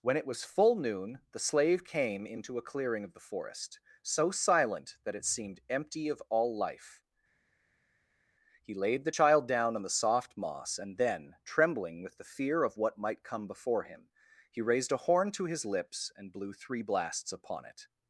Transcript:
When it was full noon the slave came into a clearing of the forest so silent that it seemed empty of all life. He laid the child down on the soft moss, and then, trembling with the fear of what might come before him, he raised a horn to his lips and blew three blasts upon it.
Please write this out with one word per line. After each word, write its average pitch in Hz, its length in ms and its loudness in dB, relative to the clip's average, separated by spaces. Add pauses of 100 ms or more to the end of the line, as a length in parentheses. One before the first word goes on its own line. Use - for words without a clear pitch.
When 127 140 2
it 156 80 -2
was 127 180 -6
full 226 320 6
noon 117 440 -4 (120)
the - 140 -6
slave 170 400 4
came 107 400 -2
into 117 340 -8
a 117 40 -2
clearing 120 420 -2
of 92 80 -10
the - 80 -20
forest - 640 -10 (200)
so 165 300 0
silent 120 720 2
that 101 120 -4
it 101 100 -8
seemed 101 420 -4
empty 151 400 -4
of 147 220 -4
all 113 280 2
life. - 460 -6 (1600)
He 104 140 -10
laid 113 300 2
the 156 120 0
child 151 320 6
down 117 300 2
on 98 80 -4
the - 160 -2
soft 117 360 2
moss, 78 440 -6
and 98 180 -10
then, 90 460 0
trembling 101 580 0
with 92 160 -12
the - 60 -16
fear 143 400 0
of 110 120 0
what 107 220 0
might 104 240 -4
come 107 240 -8
before 98 380 -2
him, - 260 -18 (400)
he - 100 -8
raised 120 300 2
a 139 60 2
horn 180 360 4
to 196 120 -4
his 165 200 -4
lips 98 520 -4
and 98 160 -16
blew 98 200 -8
three 117 300 -8
blasts 98 500 -2
upon 87 340 -10
it. - 200 -20 (240)